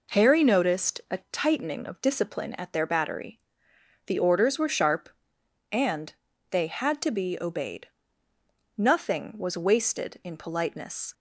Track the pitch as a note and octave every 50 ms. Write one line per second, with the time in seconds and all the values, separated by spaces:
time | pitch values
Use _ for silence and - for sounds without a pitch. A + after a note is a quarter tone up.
0 | _ _ - G3+ G#3+ B3 D4 E4 D#4 B3+ G#3 F#3 F3 F3+ F3 F#3 - - - -
1 | _ _ - F#3+ _ _ - - - D4+ D#4+ - - D#3+ D3 - D3 - F3+ _
2 | - C4+ C#4 - - - - - C#3+ C#3+ - - F3+ - - D#3+ D#3+ D#3+ E3+ E3
3 | D3+ - E2+ D#2 - - - _ _ _ _ _ _ _ _ _ _ _ _ _
4 | _ - G3 - F3 F3+ F3 F#3 G#3+ C4+ C4+ - D#4 D4 - - F3 D3+ D3+ E3
5 | _ - _ _ _ _ _ _ _ _ _ _ _ _ - A#3 C#4 G#3+ E3 D3+
6 | D#3 - _ _ _ _ _ _ _ _ - F3+ E3 D#3+ - - B3 C#4+ D4+ C#4+
7 | - D#4+ A3+ G3+ F#3 F3+ F3+ - - E3+ E3 D#3 C3+ G#2 E2+ - - _ _ _
8 | _ _ _ _ _ _ _ _ _ _ _ _ _ _ _ - G3+ A#3+ E4+ E4
9 | - - F3+ D3 - - A3 G#3+ F#3 F3+ - F3 E3 F#3+ G#3+ A#3+ A3 - - -
10 | - - - - _ F3 E3 D3+ - E3+ E3 E3 E3+ - - D#3 - - - -
11 | - - - _